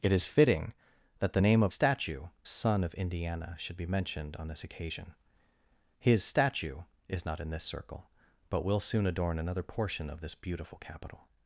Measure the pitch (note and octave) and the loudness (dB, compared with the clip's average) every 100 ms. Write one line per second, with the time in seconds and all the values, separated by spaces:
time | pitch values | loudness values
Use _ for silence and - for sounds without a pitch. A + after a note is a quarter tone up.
0 | G2+ F#2+ - - D3 E2 E2 - _ _ | 6 4 4 6 6 4 -2 -10 _ _
1 | _ _ G2 G2 G2+ A2+ G2+ - C#3 C3+ | _ _ 0 4 6 6 6 4 2 2
2 | - C#2 E2+ _ - - A2+ G#2 F2 - | -4 -8 -10 _ -6 0 2 2 0 -2
3 | F#2 F2 E2+ E2+ E2 D#2+ - F2 E2+ F#2+ | -4 -2 -4 -4 -8 -10 -10 -8 -2 -2
4 | F#2 D#2 D2+ D#2 D#2+ D#2+ - - E2 - | -2 -6 -8 -8 -8 -8 -10 -10 -8 -8
5 | - - _ _ _ _ _ _ _ _ | -12 -20 _ _ _ _ _ _ _ _
6 | B2 A2+ - - C#3 - D#2 C#2 E2+ _ | 4 4 4 2 2 0 -6 -8 -14 _
7 | - F2+ E2+ D2+ D#2 D#2+ - C#2+ - - | -8 -6 -4 -6 -4 -4 -4 -8 -10 -14
8 | - _ _ _ _ F2+ F2+ G2+ - A2+ | -14 _ _ _ _ -2 0 0 0 2
9 | G2 F2 E2+ D#2+ E2 F2+ - - G#2 - | 2 2 0 0 -2 -4 -6 -4 -4 -4
10 | D2+ D#2 D#2+ - F#2 E2+ - - - - | -8 -8 -10 -8 -6 -6 -8 -12 -14 -12
11 | - - _ _ | -12 -14 _ _